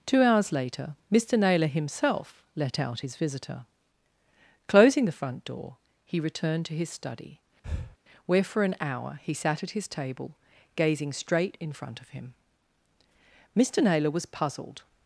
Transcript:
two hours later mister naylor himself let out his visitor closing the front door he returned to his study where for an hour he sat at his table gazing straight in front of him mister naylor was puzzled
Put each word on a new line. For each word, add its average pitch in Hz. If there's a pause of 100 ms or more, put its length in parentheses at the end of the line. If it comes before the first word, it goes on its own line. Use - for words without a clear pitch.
two 262
hours 220
later 135 (140)
mister 226
naylor 180
himself 160 (120)
let 143
out 123
his 127
visitor 135 (1000)
closing 233
the 165
front 131
door 127 (260)
he 170
returned 160
to 156
his 165
study - (840)
where 185
for 208
an 190
hour 135
he 160
sat 151
at 180
his 208
table 135 (400)
gazing 151
straight 175
in 156
front 131
of -
him 123 (1200)
mister 262
naylor 156
was 170
puzzled - (240)